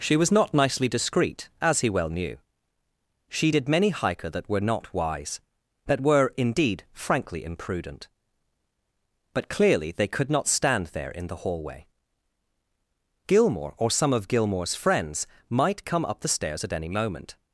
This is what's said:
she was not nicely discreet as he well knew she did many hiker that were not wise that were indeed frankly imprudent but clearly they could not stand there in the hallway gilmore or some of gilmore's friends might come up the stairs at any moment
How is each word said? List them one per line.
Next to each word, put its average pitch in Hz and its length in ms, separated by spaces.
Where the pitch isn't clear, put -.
she 151 160
was 165 140
not 208 240
nicely 135 340
discreet 120 600
as 160 200
he 120 80
well 90 200
knew 82 280
she - 220
did 147 180
many 180 220
hiker 90 400
that 87 180
were 101 160
not 110 300
wise 80 480
that 139 160
were 139 380
indeed 120 520
frankly - 540
imprudent 82 640
but - 160
clearly 98 420
they 104 160
could 139 220
not 147 180
stand 120 400
there 69 220
in 87 160
the 85 180
hallway 78 420
gilmore 143 500
or 113 140
some 143 240
of 107 120
gilmore's 101 480
friends 90 520
might 147 340
come 170 220
up - 140
the - 140
stairs 78 300
at 95 80
any 80 160
moment 95 480